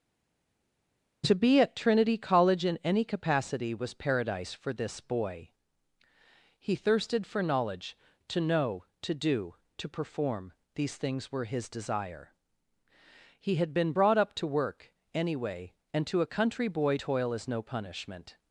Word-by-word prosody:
To 205 - +7
be 250 +8 +7
at 250 - +5
Trinity 225 0 +4
College 185 -1 +5
in 170 -2 0
any 195 +7 +3
capacity 140 - -1
was 125 +1 -6
paradise 120 -10 -1
for 135 -2 -6
this 115 -2 -6
boy. 100 -9 -4 1.1
He 195 - -1
thirsted 215 +2 +1
for 205 +3 -3
knowledge: 125 - -2 0.3
to 175 - 0
know, 150 - +1 0.2
to 170 - -3
do, 130 - -1 0.2
to 165 - -6
perform 135 - -4 0.2
these 145 -3 -3
things 135 -3 -5
were 130 -2 -2
his 120 -2 -5
desire. 105 -8 -6 1.1
He 195 - 0
had 165 -2 0
been 170 -2 +2
brought 200 +7 +5
up 205 -1 +3
to 165 - -3
work, 145 -2 -3 0.2
anyway, 125 - -3 0.2
and 155 -1 0
to 180 -3 +2
a 160 - -4
country 230 +3 +1
boy 150 -8 +1
toil 130 -3 -1
is 115 +1 -6
no 115 -3 -3
punishment. 95 -6 -9
145 Hz, 145 wpm, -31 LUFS, 115-180 Hz, 1.1 s, To